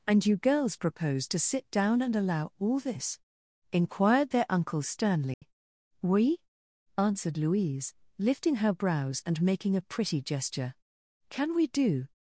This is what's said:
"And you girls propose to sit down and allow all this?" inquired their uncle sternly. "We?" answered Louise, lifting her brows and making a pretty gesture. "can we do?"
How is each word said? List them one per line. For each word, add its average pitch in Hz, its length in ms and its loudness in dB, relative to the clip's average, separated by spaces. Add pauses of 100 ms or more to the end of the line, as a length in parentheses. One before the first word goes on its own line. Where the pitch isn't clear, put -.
"And 208 180 6
you 208 100 6
girls 262 420 0
propose 147 520 -2
to 175 100 -2
sit - 320 -4
down 214 300 2
and 247 140 -2
allow 180 440 -2
all 233 200 0
this?" - 400 -6 (520)
inquired 208 600 2
their 240 180 0
uncle 170 340 -2
sternly. 147 680 -2 (520)
"We?" 214 400 2 (560)
answered 196 400 -2
Louise, 156 560 -2 (240)
lifting 262 380 0
her 208 180 0
brows 147 520 -2
and 165 160 0
making 190 340 0
a 185 60 0
pretty 170 400 -4
gesture. 135 540 -6 (540)
"can 311 240 -4
we 330 140 2
do?" 160 420 0 (180)